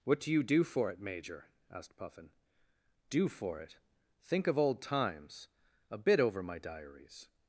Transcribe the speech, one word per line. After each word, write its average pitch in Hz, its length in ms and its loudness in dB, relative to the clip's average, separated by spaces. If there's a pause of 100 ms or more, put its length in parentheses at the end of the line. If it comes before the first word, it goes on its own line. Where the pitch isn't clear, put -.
"What 143 160 4
do 151 120 -4
you 156 100 6
do 143 220 4
for 120 260 0
it, 90 100 -8
Major?" 87 500 -10 (200)
asked - 260 -12
Puffin. 82 360 -14 (800)
"Do 165 160 4
for 85 340 -6
it? - 160 -16 (440)
Think 180 260 0
of 143 100 2
old 143 240 2
times 92 680 -4 (400)
a 107 80 -8
bit 151 240 4
over 98 200 2
my 87 160 -6
diaries." 76 720 -12 (200)